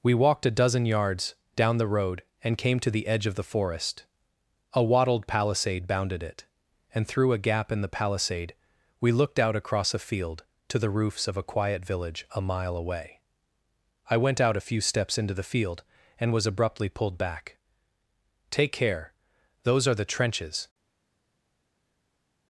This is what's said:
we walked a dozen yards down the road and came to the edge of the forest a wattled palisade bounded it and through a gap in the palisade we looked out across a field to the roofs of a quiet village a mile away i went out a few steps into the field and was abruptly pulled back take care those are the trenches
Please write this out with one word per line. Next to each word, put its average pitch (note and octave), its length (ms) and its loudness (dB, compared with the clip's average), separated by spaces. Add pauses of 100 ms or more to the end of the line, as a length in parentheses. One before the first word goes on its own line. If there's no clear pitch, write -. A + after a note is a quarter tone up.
we B2 120 6
walked C#3+ 300 4
a B2+ 60 4
dozen B2 340 2
yards G#2 500 0 (200)
down A#2 220 4
the A2+ 100 2
road G2 360 0 (180)
and A2+ 160 0
came B2+ 220 2
to B2 120 0
the A2 160 -2
edge A2 200 0
of G2 80 -2
the G2+ 80 -4
forest - 600 -4 (680)
a B2 100 4
wattled B2 440 2
palisade G2+ 600 0
bounded F#2+ 360 -2
it - 220 -14 (480)
and A2 140 0
through C3 260 2
a A2+ 40 0
gap G#2+ 340 0
in G#2 100 0
the G2 60 -2
palisade F#2+ 680 -4 (440)
we A#2+ 120 4
looked C3 260 2
out A2 180 2
across G#2 380 -2
a A2 60 -4
field E2+ 440 -6 (260)
to B2 100 -2
the G#2+ 100 0
roofs G#2 380 -2
of F#2+ 100 -4
a G2 60 -4
quiet G2+ 420 -2
village F2 480 -6
a G#2+ 80 -2
mile F#2 340 -2
away E2+ 440 -6 (920)
i A#2 80 4
went B2+ 240 2
out A2+ 160 4
a F#2+ 100 -6
few A2 140 0
steps - 360 -2
into G#2 160 -2
the F#2+ 100 -4
field G2 400 -2 (340)
and A#2 160 0
was G#2+ 140 2
abruptly G#2+ 420 0
pulled G2 280 -2
back F2 400 -6 (920)
take C#3+ 240 2
care F2+ 420 -2 (520)
those B2 200 4
are B2 100 4
the G2+ 100 -2
trenches - 640 -4 (1900)